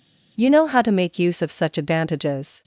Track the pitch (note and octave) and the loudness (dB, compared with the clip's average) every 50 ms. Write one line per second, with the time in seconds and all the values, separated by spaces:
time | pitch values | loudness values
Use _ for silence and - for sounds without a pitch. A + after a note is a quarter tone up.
0 | _ _ _ _ _ _ _ - A3+ C4+ C#4+ D4+ D#4+ D4+ C4+ B3 A3 A3+ G3+ F#3+ | _ _ _ _ _ _ _ 0 2 4 6 4 4 4 2 0 2 2 2 2
1 | F3+ E3+ - - F3 F3 F3 - E3+ D3+ - - F3 D#3+ - E3+ D3 C#3+ E3 D#3+ | 0 -2 0 0 0 0 0 -2 -6 -6 -4 -4 -4 -2 -2 -6 -4 -2 -2 -2
2 | E3 D#3 D#3+ D3 - D3 C#3+ C3+ C#3 - - - _ | -2 -2 -4 -4 -4 -4 -4 -6 -8 -12 -16 -20 _